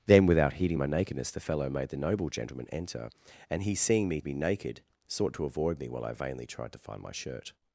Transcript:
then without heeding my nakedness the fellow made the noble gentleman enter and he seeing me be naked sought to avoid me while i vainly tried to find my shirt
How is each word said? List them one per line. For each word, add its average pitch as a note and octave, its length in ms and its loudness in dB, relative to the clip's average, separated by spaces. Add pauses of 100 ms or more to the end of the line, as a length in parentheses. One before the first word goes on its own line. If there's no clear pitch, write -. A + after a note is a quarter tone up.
then G2 200 10
without D#2+ 280 6
heeding E2 260 0
my C#2 80 0
nakedness D2 460 -2
the - 80 -10
fellow D2 300 -2
made C2+ 200 -4
the C#2 80 -8
noble E2 320 0
gentleman A#1+ 420 -8
enter A#1+ 380 -8 (400)
and F2+ 140 -2
he G2+ 120 0
seeing A2 320 4
me D#2 180 -2
be C#2+ 80 -4
naked C#2+ 500 -2 (240)
sought - 280 -2
to D#2+ 100 -4
avoid D#2 340 -2
me C2 100 -8
while A#1+ 160 -8
i A1+ 80 -4
vainly B1+ 340 -6
tried - 260 -12
to - 60 -18
find G1+ 240 -14
my G1+ 100 -14
shirt - 400 -10 (220)